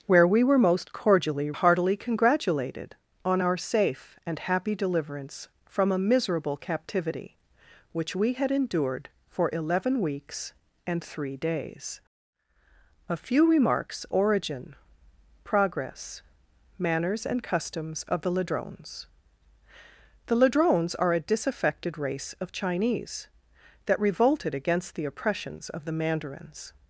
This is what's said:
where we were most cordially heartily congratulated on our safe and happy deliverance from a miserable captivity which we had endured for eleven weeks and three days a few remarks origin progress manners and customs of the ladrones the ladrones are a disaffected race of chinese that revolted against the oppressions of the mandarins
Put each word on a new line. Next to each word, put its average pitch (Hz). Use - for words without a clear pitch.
where 175
we 214
were 269
most 185
cordially 147
heartily 180
congratulated 214
on 185
our 180
safe 180
and 165
happy 185
deliverance 151
from 196
a 185
miserable 190
captivity -
which 165
we 220
had 262
endured 156
for -
eleven 180
weeks -
and 170
three 139
days 143
a 170
few 294
remarks 233
origin 185
progress -
manners 175
and 240
customs 160
of 175
the 180
ladrones -
the 240
ladrones 247
are 180
a 170
disaffected 170
race 139
of 180
chinese 190
that -
revolted 208
against 170
the 160
oppressions -
of 143
the 160
mandarins 160